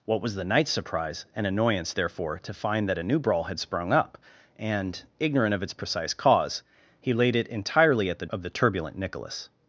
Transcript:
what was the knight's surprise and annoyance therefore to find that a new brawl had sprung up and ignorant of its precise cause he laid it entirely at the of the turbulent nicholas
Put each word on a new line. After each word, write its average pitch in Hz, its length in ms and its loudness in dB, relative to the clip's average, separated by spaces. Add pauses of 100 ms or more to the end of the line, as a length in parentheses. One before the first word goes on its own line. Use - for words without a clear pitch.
what 110 160 0
was 110 120 -2
the 95 100 -4
knight's 117 280 2
surprise 80 540 -4 (100)
and 107 100 -2
annoyance 98 480 0
therefore 85 460 -4
to - 140 -12
find 107 360 -2
that 90 80 0
a 85 60 -4
new 123 160 0
brawl 101 240 2
had 90 160 -6
sprung 87 340 -4
up - 240 0 (400)
and 104 460 -4 (160)
ignorant 135 340 2
of 95 80 0
its 95 140 -6
precise - 400 -6
cause 90 480 4 (360)
he 127 140 -2
laid 120 220 4
it 117 120 0
entirely 117 640 4
at 85 80 -2
the 90 120 -8
of 98 120 -4
the 87 80 -6
turbulent 90 480 0
nicholas - 520 -8 (180)